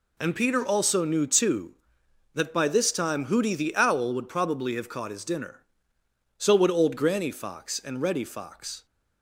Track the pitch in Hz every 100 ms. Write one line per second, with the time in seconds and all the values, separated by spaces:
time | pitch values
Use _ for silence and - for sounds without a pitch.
0 | _ _ 165 160 247 254 233 202 196 190
1 | 160 160 143 - 226 113 85 _ _ _
2 | _ _ _ 147 151 170 151 196 233 -
3 | 165 147 127 220 226 170 151 196 240 151
4 | 120 123 123 175 175 139 127 120 120 131
5 | 110 101 - 170 120 - _ _ _ _
6 | _ _ _ _ - 202 180 170 156 127
7 | 151 202 156 - 104 82 - - 139 127
8 | 170 165 110 - 98 - - - _ _
9 | _ _